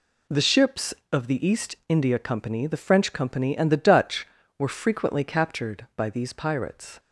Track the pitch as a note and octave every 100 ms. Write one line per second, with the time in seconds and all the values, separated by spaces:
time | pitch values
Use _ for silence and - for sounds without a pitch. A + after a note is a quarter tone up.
0 | _ _ _ D3 - - F3+ - - -
1 | _ D3 A#2+ C3 F3 A3+ - - - D#3+
2 | C3+ B2 - A2+ G#2+ A2+ D3 D3+ - F#3+
3 | - - C3 C3 C3 - D#3+ D3 G#3 D#3
4 | - - - _ _ _ C#3 - A3+ G#3+
5 | - C#3+ C3+ D#3+ D#3+ - A2+ G#2 - -
6 | A2 A#2+ B2 - D#3 D3 F#2+ - - -
7 | _